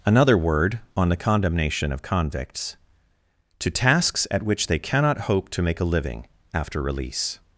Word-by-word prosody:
Another 125 +4 +7
word 85 +5 +1 0.2
on 90 -2 +2
the 85 - +1
condemnation 85 -7 0
of 65 +1 -6
convicts 85 -5 -4 0.8
to - - -1
tasks 130 - +3
at 100 +1 -1
which 105 -2 0
they 80 -3 +1
cannot 140 - +1
hope 95 -3 -1
to - - -4
make 85 0 -1
a - - +1
living 70 -8 -3 0.3
after - - -4
release. 70 -2 -4
90 Hz, 160 wpm, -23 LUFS, 80-105 Hz, 0.8 s, Another